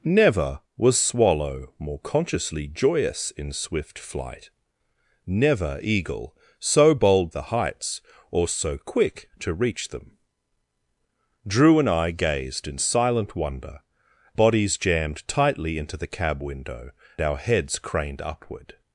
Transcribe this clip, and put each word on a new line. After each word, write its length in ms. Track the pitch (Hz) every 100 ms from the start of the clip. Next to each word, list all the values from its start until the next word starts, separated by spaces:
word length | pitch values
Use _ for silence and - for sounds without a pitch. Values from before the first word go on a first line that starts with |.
Never 580 | 160 196 208 95 69 69 _ -
was 220 | 117 127
swallow 720 | - 120 107 78 73 65 69 _
more 220 | 73 71
consciously 680 | - 147 170 - - 76 73
joyous 640 | 80 190 170 98 - - -
in 160 | 71
swift 460 | - - 80 - -
flight, 500 | - 71 64 65 - _ _ _ _ _ _ _ -
never 500 | 98 143 123 80 71
eagle 560 | 110 107 78 58 60 _ _ _
so 360 | - 151 151
bold 400 | 143 101 95 85
the 200 | - -
heights 480 | 117 85 - - - _ - _
or 160 | 90 85
so 320 | - 80 71
quick 500 | - 247 185 - - _
to 120 | -
reach 360 | 85 123 - -
them. 240 | 60 55 _ _ _ _ _ _ _ _ _ _ _ _ _
Drew 320 | 104 107 156 156
and 120 | 127
I 200 | 82 85
gazed 580 | 82 82 71 65 - -
in 120 | 69
silent 560 | - 120 123 120 101
wonder, 460 | 90 73 65 - - _ _ _ _ _
bodies 440 | - 113 110 101 -
jammed 520 | 92 82 78 78 -
tightly 500 | - 143 - 80 78
into 180 | 76 -
the 120 | 76
cab 340 | - 82 71
window, 480 | 71 67 65 60 64 _ - -
our 160 | 78 71
heads 420 | 113 110 69 -
craned 420 | - 82 73 69
upward. 540 | 78 73 - - - - _